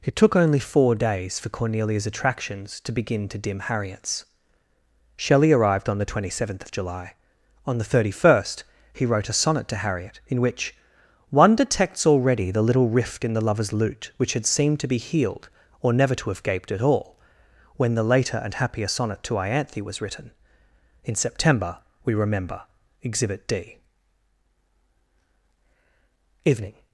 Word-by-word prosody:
It - - -5
took 220 -2 +6
only 160 -6 +5
four 130 -3 +3
days 100 -5 -2
for 115 - -8
Cornelia's 110 -2 -2
attractions 105 -3 -4
to - - -7
begin 110 -3 -4
to 105 - -9
dim 100 -1 -6
Harriet's. 100 -3 -5 0.9
Shelley 145 - +5
arrived 100 -8 +4
on 100 - -1
the 105 - -1
twenty 95 -1 -5
seventh 100 -5 -5
of - - -18
July; 90 -2 -7 0.5
on 130 - -1
the 115 - -2
thirty 105 -1 +2
first - - +5 0.3
he 130 - -2
wrote 110 -4 0
a - - -4
sonnet 155 +1 +2
to 110 - -5
Harriet 95 -3 -5
in 125 -2 -2
which 125 -3 -2 0.5
"one 160 +10 +8
detects 205 -10 +1
already 130 -9 +4
the 110 +3 +1
little 125 +1 +4
rift 120 +1 -1
in 115 -2 -1
the 110 0 -1
lover's 105 -1 -1
lute 110 0 -3
which 125 - 0
had 115 -4 -1
seemed 150 +2 +3
to 145 - -3
be 125 -2 0
healed 130 +5 -3 0.3
or 125 -1 +2
never 130 +1 +3
to 110 - -5
have 95 - -8
gaped 90 - -4
at - - -4
all - - +1 0.6
when 120 -2 +1
the 115 -1 +1
later 125 +3 +2
and - - -7
happier - - -3
sonnet - - -2
to - - -4
Ianthe 115 +2 -2
was 105 +1 -9
written" 105 - -9 0.7
in - - -5
September, - - +1 0.3
we 115 - +1
remember: 105 -4 -2 0.4
Exhibit 115 -4 -3
D - - -5 2.7
"EVENING. - - 0
110 Hz, 165 wpm, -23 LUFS, 100-130 Hz, 2.7 s, one